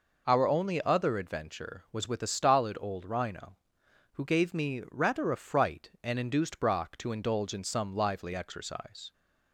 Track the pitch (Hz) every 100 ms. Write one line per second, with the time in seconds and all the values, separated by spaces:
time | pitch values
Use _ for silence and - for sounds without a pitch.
0 | _ _ - 127 131 151 196 170 - 175
1 | 170 107 87 78 82 - 92 95 _ 110
2 | 107 117 104 - 143 135 113 101 101 95
3 | 87 117 120 87 - 95 _ _ _ _
4 | _ - 139 160 180 170 147 127 - 120
5 | 180 254 220 123 - 143 107 82 - _
6 | 117 123 123 143 160 - 117 92 82 -
7 | 123 110 113 110 101 101 92 120 101 98
8 | 104 98 85 90 - - - - - -
9 | - _ _ _ _